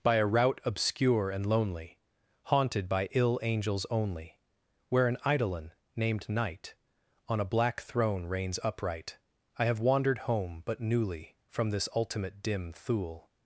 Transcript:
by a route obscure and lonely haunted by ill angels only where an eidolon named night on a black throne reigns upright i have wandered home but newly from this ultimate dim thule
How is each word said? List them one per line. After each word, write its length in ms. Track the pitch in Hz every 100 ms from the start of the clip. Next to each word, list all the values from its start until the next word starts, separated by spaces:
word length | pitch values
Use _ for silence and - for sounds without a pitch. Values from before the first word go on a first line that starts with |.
by 120 | 120
a 100 | 113
route 340 | 104 113 127 -
obscure 640 | 123 104 - - 131 113 98
and 160 | 98
lonely 540 | 101 110 107 85 82 _ _ _ _ _
haunted 440 | - 139 135 107 92
by 180 | 95 98
ill 280 | 131 123 120
angels 420 | 117 113 104 98 101
only 480 | 113 107 85 82 _ _ _ _ _ _
where 180 | 127 123
an 100 | 123 139
eidolon 440 | 147 107 87 80 _ _
named 320 | - 113 107 -
night 460 | 107 107 80 - - _ _ _ _ -
on 120 | 110
a 60 |
black 360 | 98 113 120 -
throne 440 | - 120 110 95
reigns 340 | 87 95 92 90
upright 560 | - - 95 85 - - _ _ _ -
i 80 |
have 140 | 117 113
wandered 460 | 117 135 135 123
home 380 | - 113 90 82
but 160 | - 117
newly 560 | 110 117 104 82 78 _
from 240 | _ - 110
this 180 | 101 -
ultimate 480 | 117 117 107 95 101
dim 300 | 107 101 87
thule 580 | 82 - 113 85 82 _ _